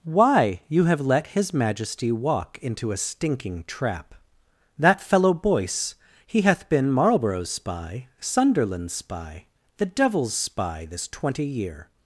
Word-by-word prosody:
"'Why, 165 - +4
you 170 +3 +3
have 170 -3 +3
let 135 +2 +2
His 200 -1 -1
Majesty 115 -2 -2
walk 135 +8 -2
into 115 -4 -5
a 100 - -5
stinking 105 - -4
trap. - - -6 0.6
That 185 +5 +7
fellow 190 -1 +4
Boyce, 185 +3 0 0.3
he 225 - +1
hath 195 -4 +3
been 140 -3 +3
Marlborough's 105 -8 +2
spy, 90 +7 -8
Sunderland's 100 - +1
spy, 85 +1 -10 0.3
the 205 - 0
devil's 185 - +1
spy 80 -7 -3
this 85 0 -6
twenty 145 0 -4
year.' 100 - -7
130 Hz, 135 wpm, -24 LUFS, -, 0.6 s, That